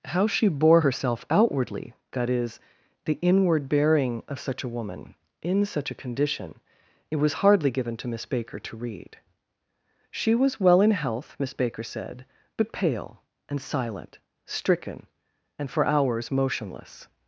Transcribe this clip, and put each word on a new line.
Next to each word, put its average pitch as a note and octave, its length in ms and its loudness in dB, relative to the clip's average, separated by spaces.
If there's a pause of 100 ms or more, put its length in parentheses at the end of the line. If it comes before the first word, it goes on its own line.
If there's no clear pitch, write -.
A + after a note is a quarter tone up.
How F#3 200 2
she A3 220 2
bore D#3+ 340 6
herself C3 500 0
outwardly, C#3 640 0 (200)
that B2 160 -2
is. A#2+ 320 -2 (440)
The D3+ 160 -2
inward F3 480 2
bearing C#3+ 600 2
of C3 100 -6
such - 240 -6
a B2+ 60 -6
woman G#2+ 460 -8 (260)
in G3 240 0
such D3 260 -4
a A#2+ 40 -6
condition B2 680 -4 (500)
it E3 60 -2
was D3 280 0
hardly F3 260 6
given A#2 260 -4
to - 100 -10
Miss A#2 200 -6
Baker A2+ 320 -4
to - 180 -12
read. A2+ 400 -10 (920)
She - 240 0
was C4 260 2
well F#3 220 6
in G#3+ 80 6
health, C#3 480 -4
Miss C3+ 160 -4
Baker A#2 280 -2
said, A#2 440 -10 (300)
but G#3+ 140 0
pale A#2+ 520 -4 (260)
and C#3+ 140 -4
silent, A#2 560 -6 (260)
stricken, - 640 -2 (520)
and C#3 120 -6
for D#3 160 0
hours B2+ 440 0
motionless. B2+ 760 -4 (200)